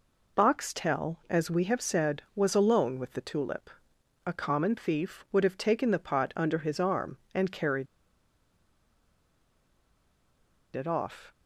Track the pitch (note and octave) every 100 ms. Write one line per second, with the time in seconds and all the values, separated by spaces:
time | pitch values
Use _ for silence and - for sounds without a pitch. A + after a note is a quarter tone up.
0 | _ _ _ - A3 D4 - - E3+ C#3+
1 | D3+ E3+ - E3+ D#3 E3+ F3+ B3 - F3+
2 | D3+ C#3+ _ - G3 G3+ G#3 A#3 B2 C3
3 | B2 - - D#3 A#2 - - - _ _
4 | _ _ - - - D3 F3 A3+ - D3+
5 | F#3 - - G3 F#3+ F#3+ G#3+ A3 B3 F#3
6 | - C3+ C3 - D#3+ D#3 D3+ D3 F#3 E3+
7 | - - _ F#3 F#3+ - D#3 C3+ C3 _
8 | _ _ _ _ _ _ _ _ _ _
9 | _ _ _ _ _ _ _ _ _ _
10 | _ _ _ _ _ _ _ B2+ D3+ D#3+
11 | - - - _